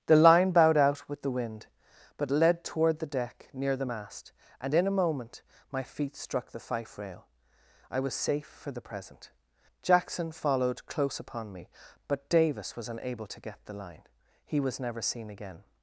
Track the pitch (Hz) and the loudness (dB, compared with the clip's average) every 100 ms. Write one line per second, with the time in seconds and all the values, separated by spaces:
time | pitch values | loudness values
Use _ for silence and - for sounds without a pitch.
0 | - 156 165 170 185 175 160 151 143 143 | 6 8 10 8 6 6 6 6 4 2
1 | - 143 139 123 117 110 - _ _ _ | -8 -6 -4 -2 -4 -8 -14 _ _ _
2 | - - 135 147 160 170 - 160 160 156 | -20 -6 0 4 4 2 -4 0 2 0
3 | 151 135 123 _ - 131 139 131 131 113 | -4 -4 -4 _ -14 -4 -2 -2 -2 -6
4 | 104 - - _ _ _ 135 151 190 196 | -10 -16 -20 _ _ _ 0 0 2 0
5 | 175 147 117 - _ _ _ 131 127 - | 0 -2 -8 -16 _ _ _ -8 -8 -6
6 | 143 - - 123 - 117 - 117 113 - | -6 -6 -6 -6 -6 -14 -6 -6 -6 -10
7 | 101 95 _ _ _ _ _ _ _ 131 | -10 -10 _ _ _ _ _ _ _ -4
8 | 131 - - 147 - - 147 120 - 101 | -4 -4 -2 -2 -4 -12 -10 -10 -10 -10
9 | - - - _ _ _ _ _ - 180 | -10 -20 -20 _ _ _ _ _ 4 4
10 | - - 165 156 147 131 127 123 - - | 4 -6 -6 -4 0 2 0 -2 -8 -2
11 | 139 - - 120 107 95 - - - _ | -2 -4 -10 -10 -10 -12 -14 -20 -20 _
12 | - 143 _ 165 160 113 95 - 113 113 | -6 -6 _ 2 4 -2 -8 -10 -10 -8
13 | 127 117 107 - 110 104 - 101 95 82 | -8 -8 -10 -10 -12 -14 -12 -10 -10 -14
14 | _ _ _ _ _ 147 135 123 123 117 | _ _ _ _ _ -2 -2 -4 -6 -4
15 | - 120 107 104 101 85 _ _ | -6 -8 -10 -10 -12 -14 _ _